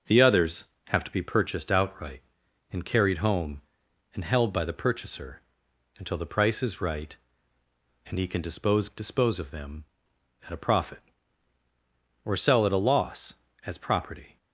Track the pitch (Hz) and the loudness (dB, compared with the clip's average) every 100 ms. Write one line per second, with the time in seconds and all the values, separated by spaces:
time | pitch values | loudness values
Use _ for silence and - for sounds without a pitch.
0 | - 113 131 101 82 - - _ - 92 | 6 8 8 6 2 -2 -14 _ -4 -2
1 | - 98 - 113 95 82 - 95 95 - | -2 -6 0 0 0 -6 0 2 0 -4
2 | 76 67 _ _ _ _ _ 92 - 117 | -12 -12 _ _ _ _ _ -8 0 2
3 | 101 87 107 95 78 71 _ _ _ _ | 2 2 0 0 -2 -8 _ _ _ _
4 | _ - 85 123 117 90 82 82 127 117 | _ -10 0 0 2 0 -4 -2 -2 -2
5 | - - 67 - _ _ _ _ _ _ | -8 -12 -12 -16 _ _ _ _ _ _
6 | 92 85 82 - 107 113 120 - 90 76 | -6 -6 -2 2 2 2 -4 -2 -4 -4
7 | 78 - _ _ _ _ _ _ _ _ | -8 -16 _ _ _ _ _ _ _ _
8 | - 90 92 90 78 - 104 104 101 - | -6 -4 -2 -4 -6 -2 2 2 0 -8
9 | 110 - 120 90 76 78 71 76 - _ | -4 0 0 0 -6 -10 -10 -12 -16 _
10 | _ _ _ _ - 82 - 104 - - | _ _ _ _ -14 -8 0 0 0 -14
11 | _ _ _ _ _ _ _ _ _ _ | _ _ _ _ _ _ _ _ _ _
12 | _ _ 110 95 - 123 104 98 107 139 | _ _ -4 0 4 4 4 2 2 2
13 | 90 - - - _ _ - 85 - 98 | 0 -8 -14 -16 _ _ -12 -10 -2 -2
14 | - 80 - _ _ | -2 -14 -16 _ _